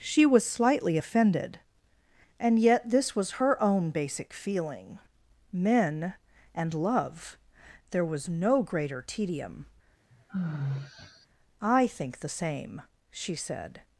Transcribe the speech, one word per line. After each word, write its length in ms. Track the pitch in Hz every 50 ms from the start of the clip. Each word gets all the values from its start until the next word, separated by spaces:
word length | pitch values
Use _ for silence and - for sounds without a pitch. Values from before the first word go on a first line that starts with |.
| -
She 220 | - - 302 302
was 180 | 294 262 226 -
slightly 540 | - - - 233 247 294 - - 175 160
offended. 640 | 156 - - - 226 226 208 170 143 - 180 - - _ _ _ _ _ _ _ _ _ _ _ _ _ _ _ _
And 180 | 226 233 233 226
yet, 300 | 226 226 240 240 - 240
this 260 | 233 262 269 - -
was 280 | 214 190 - - -
her 180 | 262 269 269 -
own 280 | 214 202 196 196 170 160
basic 420 | 147 160 147 135 - - - _
feeling. 680 | - - - 202 202 185 160 151 135 92 95 101 - 196 _ _ _ _ _ _ _ _ _ _
Men, 640 | - 180 180 208 240 247 208 151 151 156 165 185 - _ _ _ _ _ _ _ _
and 220 | - 165 165 160
love, 640 | 156 160 202 247 214 139 131 123 165 - - - _ _ _ _ _ - - - - _ _
there 120 | - 180 170
was 240 | 160 160 143 143
no 340 | 185 170 165 180 220 262 277
greater 380 | 202 - - 160 147 139 143 127
tedium. 680 | - - - - 208 180 175 143 120 92 - - 147 - _ _ _ _ _ _ _ _ _ _ _ _ - 190 175 160 151 147 139 139 139 139 - - - - - - _ _ _ _ _ _ _ _ _ _
"I 260 | 208 208 247 254 254
think 320 | 233 - - 143 127 123 -
the 160 | - 147 -
same," 460 | - 175 160 147 131 - - 104 - - _ _ _ _ _
she 240 | - - - - 170
said. 460 | - - - 143 101 82 71 62 - _ _ _